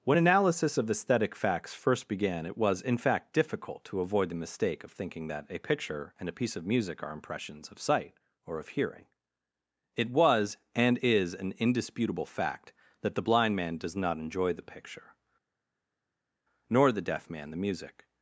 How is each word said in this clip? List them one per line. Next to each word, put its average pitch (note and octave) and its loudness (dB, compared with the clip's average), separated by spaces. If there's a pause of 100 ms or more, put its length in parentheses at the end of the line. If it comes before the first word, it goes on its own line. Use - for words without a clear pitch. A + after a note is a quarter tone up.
When C#3 6
analysis E3+ 6
of A2+ 0
aesthetic A2 2
facts F2+ -2
first - 0
began, F#2 -2
it F2 -8
was, G2 2
in A#2+ 0
fact, - 0
difficult - -2
to G2 -4
avoid F#2+ 2
the E2 -6
mistake E2 -4
of D#2+ -16
thinking D#2+ -8
that D2+ -8
a E2 -8
picture D2+ -6
and F2+ -6
a - -10
piece A#2+ -4
of E2+ -8
music G2+ -2
are D2+ -8
impressions D2+ -12
of - -20
sight A2 -2 (320)
or E2 -6
of D2+ -10
hearing: - -6 (880)
it A#2+ -2
was B2 4 (160)
and B2 4
is G2+ 2
an F#2+ -6
indisputable A2+ -2
fact - -6 (260)
that G2+ -2
the F#2+ -2
blind A2+ 4
man E2+ -2
does E2 -8
not F2+ -2
enjoy E2+ -2
the E2 -8
picture, - -18 (1600)
nor B2+ 6
the G2+ -2
deaf D#2+ -4
man D2+ -10
the D#2+ -10
music. F2 -6 (140)